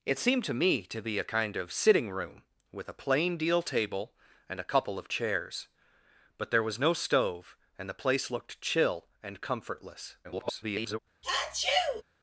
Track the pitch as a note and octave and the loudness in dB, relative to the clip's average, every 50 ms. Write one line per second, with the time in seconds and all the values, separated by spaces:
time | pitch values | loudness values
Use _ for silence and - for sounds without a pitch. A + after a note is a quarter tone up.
0 | _ - C3+ - - A#3+ C4+ C4 - - B2 A#2+ D#3+ F#3 D#3+ A2 F#2 - - A2+ | _ 0 -2 2 4 4 4 4 0 -2 0 2 2 2 2 2 -2 -4 -8 -4
1 | G#2 A2+ G#2+ G2+ F2+ - - A2 A2 G#2+ F#2 F#2+ F2+ F2 - - - A3 G#3 E3 | -4 -2 -2 -2 -2 0 0 0 0 0 -2 -4 -4 -4 -4 4 6 6 6 6
2 | B2 G#2 F#2+ F#2+ F2+ D2+ - A2+ _ _ _ _ _ _ - G2+ F#2 - - - | 4 0 -4 -4 -6 -6 -10 -18 _ _ _ _ _ _ -10 -8 -8 -8 -12 -8
3 | - C#3 C3 C#3+ E3+ F3+ F3 D#3 D#3 E3 F3 F3 E3 - C3+ A#2+ A2 G2 F#2+ G2 | 2 2 4 4 4 0 0 0 0 2 2 2 0 0 0 0 0 0 -2 -4
4 | G#2 - _ _ _ _ - _ _ _ F#2+ F#2 F2+ - - C3+ - - G2 F#2 | -4 -6 _ _ _ _ -20 _ _ _ -8 -8 -6 2 0 2 2 2 -6 -6
5 | E2+ - - - A#2+ A2 G2+ F2 F2 F2+ - - - _ _ _ _ _ _ _ | -4 -6 -4 -2 0 0 0 -2 -2 -4 -12 -12 -12 _ _ _ _ _ _ _
6 | _ _ _ _ _ _ _ - G#2+ - A#2+ A2+ A2 A2+ G#2 A2 C3 D#3+ E3+ - | _ _ _ _ _ _ _ -10 -4 2 2 2 2 2 0 2 2 2 2 2
7 | - - D3 C3+ A#2 G2 F2 F2 F2+ - - _ _ _ _ - F#2+ F#2+ F#2+ - | 0 2 4 4 4 2 0 -4 -10 -18 -20 _ _ _ _ -8 -8 -8 -8 -2
8 | - C3+ C3 C3 - - B2 A#2 - - - _ - - - D#3+ D#3 A#2 F2+ E2 | 2 2 2 2 0 -2 -4 -6 -6 -10 -16 _ -4 0 2 4 4 4 2 -2
9 | _ _ _ _ - G2+ G2+ - - - B2+ A2+ - - G2 - G2 F2+ E2 - | _ _ _ _ -10 -10 -10 -8 -4 -4 -4 -4 -2 -8 -8 -8 -8 -14 -12 -12
10 | - - - _ _ - F2 F#2+ - - - - - A2 G2+ F#2+ - - G#2 A2 | -14 -14 -16 _ _ -8 -8 -4 -4 -4 -4 -4 -4 -4 -2 -2 -2 -4 -6 -8
11 | _ _ _ _ - - - - - - - - - - C#5 F5+ F5+ D5+ B4 G#4+ | _ _ _ _ -6 -2 -2 -2 -2 -4 -4 -2 0 2 2 2 2 0 -4 -4
12 | - _ _ _ | -8 _ _ _